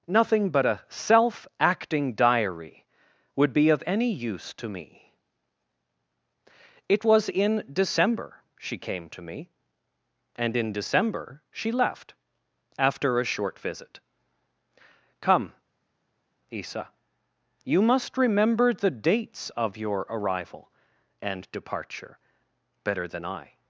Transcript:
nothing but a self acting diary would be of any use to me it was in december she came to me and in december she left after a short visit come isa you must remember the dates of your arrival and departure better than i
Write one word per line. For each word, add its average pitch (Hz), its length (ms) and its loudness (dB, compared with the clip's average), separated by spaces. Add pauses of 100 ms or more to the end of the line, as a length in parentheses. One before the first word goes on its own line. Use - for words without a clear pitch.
nothing 214 420 2
but 135 160 2
a 110 240 0
self - 580 2 (140)
acting 147 540 0
diary 104 720 0 (500)
would 139 160 4
be 151 180 6
of 147 160 2
any 220 240 0
use 117 440 -6
to 113 160 -8
me - 420 -12 (1800)
it - 180 2
was 220 260 6
in 202 420 2
december 185 720 0 (160)
she - 180 -8
came 90 320 -8
to - 120 -14
me 87 280 -10 (840)
and 117 200 -2
in 113 160 0
december 127 800 -2
she - 200 -6
left - 440 -4 (600)
after 135 440 0
a 123 40 -2
short 104 340 -4
visit - 420 -8 (1200)
come 143 320 2 (960)
isa 110 400 -8 (760)
you 156 160 2
must 240 360 2
remember 233 560 2
the 190 180 0
dates 160 600 -2
of 110 260 -4
your 104 320 -4
arrival 95 600 -4 (500)
and 95 300 -6
departure - 680 -10 (680)
better 92 240 -2
than 85 180 -8
i 87 260 -8 (200)